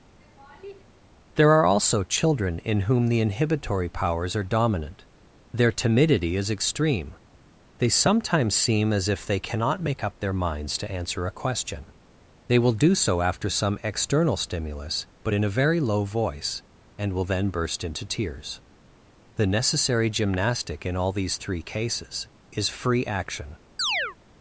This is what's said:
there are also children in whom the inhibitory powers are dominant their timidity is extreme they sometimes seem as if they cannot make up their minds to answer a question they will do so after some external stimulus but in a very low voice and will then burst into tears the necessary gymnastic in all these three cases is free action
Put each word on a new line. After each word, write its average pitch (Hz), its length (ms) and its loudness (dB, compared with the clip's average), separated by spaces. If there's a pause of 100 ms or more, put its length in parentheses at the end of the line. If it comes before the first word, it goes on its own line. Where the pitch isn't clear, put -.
(1300)
there 151 160 6
are 156 140 6
also 120 380 4
children 104 560 0
in 107 220 0
whom 120 260 2
the 117 140 2
inhibitory 110 680 0
powers 87 480 -2
are 104 60 0
dominant 95 640 0 (440)
their 117 220 2
timidity 113 640 4
is 101 140 -2
extreme 107 640 -2 (640)
they 120 100 4
sometimes 170 640 2
seem 107 380 2
as 98 160 0
if 101 160 -2
they 98 140 0
cannot 131 440 -2
make 143 220 -4
up - 140 -6
their 98 160 -2
minds 78 420 -2
to 101 160 -6
answer 87 320 -4
a - 140 -6
question - 560 -6 (540)
they 123 100 4
will 120 160 4
do 156 200 4
so 87 280 2
after 92 260 0
some 101 340 0
external 135 540 0
stimulus 78 680 -6 (160)
but 107 120 0
in 104 120 2
a 101 120 0
very 151 220 2
low 107 260 2
voice 101 600 -4 (340)
and 101 140 -2
will 92 120 0
then 95 260 0
burst 85 340 -4
into 82 200 -6
tears 82 560 -6 (760)
the 110 100 2
necessary 113 640 2
gymnastic 101 720 -2
in 90 120 -2
all 92 160 0
these 92 260 -4
three 87 240 -6
cases - 680 -6 (220)
is 104 180 -4
free 123 380 0
action 87 520 -6 (840)